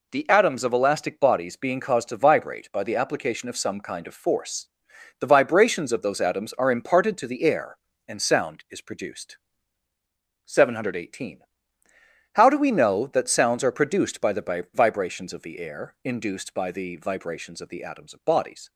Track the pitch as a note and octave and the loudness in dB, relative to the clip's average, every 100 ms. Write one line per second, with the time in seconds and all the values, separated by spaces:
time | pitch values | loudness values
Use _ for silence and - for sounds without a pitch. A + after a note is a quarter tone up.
0 | _ C3 D3+ G3 F#3 B2+ B2 B2 C3+ D3+ | _ -8 4 4 4 0 -2 2 2 0
1 | D3+ - C3+ G2 F2 - C3+ C3 - A#2+ | -4 0 2 2 -2 -8 -6 -6 0 0
2 | - A2 C#3 D3 D2 A1+ - G2+ G2+ G#2+ | 0 4 6 6 2 -14 -8 -6 -2 -2
3 | C3 D3 B2+ A2 B2 - A#2 G2+ - F2+ | -2 -4 -4 -6 -8 -6 -4 -6 -8 -10
4 | E2+ - - - - - - _ _ - | -10 -6 -2 -2 -4 -12 -14 _ _ -20
5 | - _ C3 C#3 C3+ E3+ A#3 - C#3 A2+ | -20 _ 4 4 6 4 4 2 -2 -2
6 | G2+ G2 F2+ F#2 A2 - C3 A#2+ - F3 | -2 0 -2 -2 -6 -2 0 0 2 2
7 | G#3+ - A#2+ B2 D3+ F#2+ - - _ _ | 2 -4 -10 -2 0 0 -6 -18 _ _
8 | - G#2 - C#3 E2+ D#2+ - F#2+ - - | -18 -8 0 0 0 -10 -20 -20 -14 -12
9 | E2+ - - - _ _ _ _ _ _ | -12 -12 -20 -20 _ _ _ _ _ _
10 | _ _ _ _ _ - C3 A2+ G#2 F2+ | _ _ _ _ _ 4 4 4 -6 -6
11 | E2+ - A#2 - _ _ _ _ _ _ | -10 -12 -12 -12 _ _ _ _ _ _
12 | _ _ _ - B3 D4 C#4+ G3+ A2 G2 | _ _ _ 6 6 6 0 4 4 2
13 | C3+ C3 B2+ - A#2+ A#2+ C3 - D3 G3 | 0 -2 0 0 2 2 -2 0 0 2
14 | B2 - A2 G2+ F#2+ F2 - - A2+ G2+ | -2 -2 -2 -2 -4 -6 -4 2 4 4
15 | F2+ - F2+ E2+ E2+ D#2+ D#2+ D2 B2 _ | -6 -6 -12 -12 -14 -12 -12 -12 -14 _
16 | C3 A#2+ G#2 F#2+ - - F#2 F2+ F#2 E2+ | -8 -6 -6 -8 -8 -6 -6 -6 -10 -8
17 | G2 F#2+ E2+ D#2+ - E2+ E2 F2 E2 D2+ | -8 -6 -8 -10 -12 -16 -14 -12 -12 -16
18 | D2+ - - D#3+ - - - | -20 -8 0 0 -2 -14 -20